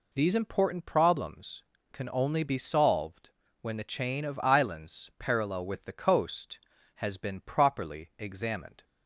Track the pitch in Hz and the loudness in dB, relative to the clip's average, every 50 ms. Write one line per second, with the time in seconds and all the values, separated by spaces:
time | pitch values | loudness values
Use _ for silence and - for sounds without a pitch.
0 | _ _ _ 135 147 180 190 226 226 _ - - 196 180 170 180 - - - 156 | _ _ _ 0 2 2 2 0 -2 _ 2 2 2 2 0 -6 -10 0 2 4
1 | 160 170 175 147 101 78 - - 90 - - - _ _ _ _ _ _ - - | 6 6 4 2 -2 -6 -8 -14 -16 -16 -16 -18 _ _ _ _ _ _ -10 -10
2 | 127 127 - 131 131 143 156 160 160 135 135 127 - - - 151 151 131 95 78 | -8 -4 0 0 0 0 0 -2 -2 -2 -2 -2 -2 0 2 4 6 6 4 2
3 | 76 80 - _ - - _ _ _ _ _ _ - 113 110 110 107 - - - | 0 -6 -10 _ -20 -20 _ _ _ _ _ _ -8 -6 -6 -6 -6 -8 -6 -4
4 | 127 123 131 143 151 147 139 - - 131 135 147 139 104 85 80 78 - - - | -4 -4 -4 -4 -6 -6 -6 0 4 6 6 6 6 2 -4 -10 -12 -14 -14 -14
5 | - - _ _ - - 123 113 107 101 95 92 90 95 98 - _ - - - | -14 -16 _ _ -2 0 0 0 0 -2 -4 -4 -4 -4 -6 -6 _ -14 -14 -2
6 | - - 185 135 87 85 - - - _ - - _ _ _ _ _ _ _ - | 2 2 4 4 2 -2 -8 -12 -12 _ -18 -20 _ _ _ _ _ _ _ -6
7 | 113 104 98 - - 101 95 92 _ - - - 143 139 - - 92 78 76 76 | -6 -6 -6 -6 -8 -8 -8 -8 _ -4 2 4 4 4 2 -2 -8 -8 -8 -12
8 | 78 _ _ - 107 101 95 95 113 113 110 92 - - - - _ _ _ _ | -14 _ _ -12 -10 -10 -6 -4 -4 -4 -4 -6 -8 -14 -20 -20 _ _ _ _
9 | _ | _